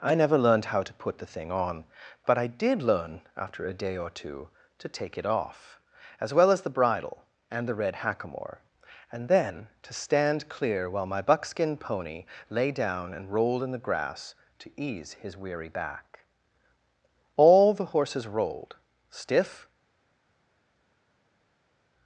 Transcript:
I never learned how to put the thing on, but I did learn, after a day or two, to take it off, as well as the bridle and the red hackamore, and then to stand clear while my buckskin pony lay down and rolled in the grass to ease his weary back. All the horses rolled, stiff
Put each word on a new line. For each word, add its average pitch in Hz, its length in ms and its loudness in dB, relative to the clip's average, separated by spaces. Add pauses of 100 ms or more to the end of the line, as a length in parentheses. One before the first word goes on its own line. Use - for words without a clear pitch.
I 151 120 4
never 156 220 4
learned 117 280 6
how 104 160 0
to - 120 -8
put - 260 -8
the 87 80 -12
thing 82 240 -10
on, 90 320 -2 (420)
but 123 120 4
I 120 100 -2
did 208 340 -2
learn, 85 400 0 (160)
after 92 300 -8
a 95 60 -6
day 95 240 -6
or 85 120 -8
two, 73 380 -12 (320)
to - 100 -12
take - 260 -10
it 87 120 -4
off, - 520 -6 (400)
as 113 140 -4
well 175 160 8
as 185 120 4
the 143 100 -6
bridle 120 520 0 (280)
and 117 180 -4
the 117 60 -2
red 101 220 -2
hackamore, - 600 -8 (540)
and 120 160 -8
then 110 400 0 (160)
to - 100 -16
stand 147 560 0
clear 98 400 -2
while 95 160 -4
my 98 160 -4
buckskin 151 560 2
pony 82 480 -6 (240)
lay 127 240 0
down 92 400 -4
and 95 200 -10
rolled 120 300 2
in 131 100 -4
the 127 60 -6
grass 76 560 -4 (260)
to - 180 -18
ease 117 420 -8
his 95 160 -10
weary 87 320 -8
back. 80 520 -10 (1120)
All 190 400 10
the 196 120 -4
horses 139 400 -2
rolled, 101 500 -4 (340)
stiff - 580 -2 (2250)